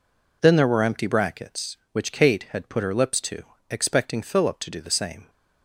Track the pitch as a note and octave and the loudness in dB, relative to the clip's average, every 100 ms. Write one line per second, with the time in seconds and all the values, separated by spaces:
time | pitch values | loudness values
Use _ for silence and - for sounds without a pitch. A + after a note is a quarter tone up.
0 | _ _ _ _ D#3+ E3 C3 A2+ A2+ A2 | _ _ _ _ 4 6 4 2 0 -2
1 | G#2 A2 F#2+ - - - - - _ A2 | -2 0 0 -6 -14 -10 -12 -14 _ -6
2 | - - D3+ G#2 - G2+ - A#2 G2 G#2 | -6 4 4 4 -6 -10 -6 -4 -2 -2
3 | B2+ - - - - _ _ A#2+ - C3+ | 0 -2 -6 -12 -16 _ _ -6 0 0
4 | - A#2 - G3 D#3+ - - E2 E2+ - | 0 -8 -2 0 0 -4 -12 -12 -4 -4
5 | F#2+ - G2 _ _ _ | -4 -10 -20 _ _ _